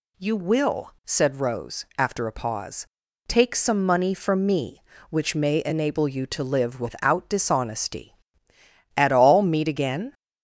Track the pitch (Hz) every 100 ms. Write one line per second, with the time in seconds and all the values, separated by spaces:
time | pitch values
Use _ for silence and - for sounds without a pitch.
0 | _ _ 190 220 175 240 285 87 - _
1 | - - 147 135 131 107 64 - - -
2 | 131 - 113 - 117 107 92 - - _
3 | _ _ - 233 247 - - 208 190 175
4 | 185 190 - 190 196 185 107 - _ -
5 | - 160 147 151 147 156 147 156 151 151
6 | 151 135 131 - 131 135 120 123 117 -
7 | 131 170 - 202 - 147 117 110 - -
8 | - _ _ _ _ _ _ _ _ -
9 | 139 127 131 180 196 156 156 147 135 139
10 | 247 _ _ _